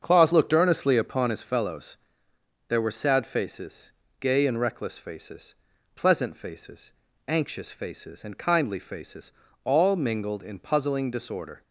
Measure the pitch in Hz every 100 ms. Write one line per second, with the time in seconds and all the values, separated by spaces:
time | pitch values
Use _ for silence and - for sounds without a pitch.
0 | - 180 160 170 - 160 180 165 139 123
1 | - 131 120 107 - 123 101 78 - -
2 | _ _ _ _ _ _ _ 117 110 -
3 | 147 135 127 120 98 - 87 - - _
4 | _ _ 131 135 139 117 120 - 101 -
5 | - 80 - 80 - _ _ _ _ -
6 | 180 180 117 - 95 82 - - - _
7 | _ _ - 160 147 - 92 - 92 82
8 | - 80 107 104 - 170 127 95 - 90
9 | 73 - - _ _ _ - 143 190 190
10 | 127 110 104 104 95 101 - 151 139 135
11 | 131 120 - 98 78 76 _